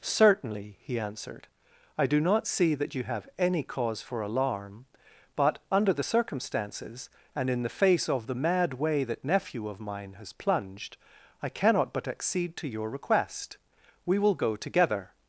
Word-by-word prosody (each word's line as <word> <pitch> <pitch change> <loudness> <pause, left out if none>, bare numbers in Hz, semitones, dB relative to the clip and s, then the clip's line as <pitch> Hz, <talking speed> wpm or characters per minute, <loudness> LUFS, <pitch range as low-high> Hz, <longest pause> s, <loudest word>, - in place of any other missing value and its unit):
"Certainly," 110 - +4
he 120 -2 -3
answered. 105 0 -8 0.5
"I - - +3
do 150 +2 +4
not 190 +8 +3
see 170 -4 +3
that 145 -1 -3
you 130 - -2
have 120 -5 -5
any 180 -3 +2
cause 115 -5 -3
for 120 -3 -5
alarm, 110 0 -3 0.5
but - - +3
under 195 0 +4
the 140 - -2
circumstances, 130 - -2 0.3
and 130 -2 -1
in 120 -1 0
the 115 -1 -4
face 185 -4 +4
of 125 -5 0
the 130 - -4
mad 170 +3 +2
way 145 +2 0
that 120 +1 -6
nephew 140 - 0
of 105 +1 -9
mine 100 -2 -8
has 100 -3 -13
plunged, 95 0 -2 0.5
I - - -3
cannot - - +3
but - - -4
accede 175 -2 -2
to 150 - -4
your 110 -2 -5
request. 140 +3 -1 0.5
We 185 +3 +3
will 205 -2 +4
go 110 - 0
together." 105 - +1
130 Hz, 170 wpm, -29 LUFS, 110-170 Hz, 0.5 s, Certainly